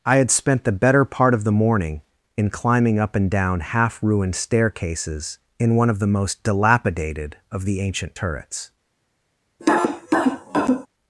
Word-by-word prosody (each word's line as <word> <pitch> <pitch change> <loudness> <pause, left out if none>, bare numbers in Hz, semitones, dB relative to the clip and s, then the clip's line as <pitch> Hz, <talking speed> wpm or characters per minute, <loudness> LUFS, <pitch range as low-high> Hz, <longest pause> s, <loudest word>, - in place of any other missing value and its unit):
I 125 - +3
had 135 -4 +4
spent 135 -4 +3
the - - 0
better 130 +7 +4
part 130 -1 +3
of 110 - -4
the 110 - 0
morning 105 -8 +1 0.3
in 105 -1 0
climbing 120 +1 +1
up 105 +1 -2
and 100 -3 +1
down 90 -2 0
half 115 +6 -1
ruined 100 -4 0
staircases 85 -8 -3 0.2
in 115 -1 +2
one 120 0 +4
of 105 - -4
the 105 - -1
most 100 -1 -1
dilapidated 100 -9 0
of 95 -1 -7
the 100 -2 -2
ancient 95 -2 -5
turrets. - - -7
105 Hz, 145 wpm, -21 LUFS, 95-115 Hz, 0.3 s, had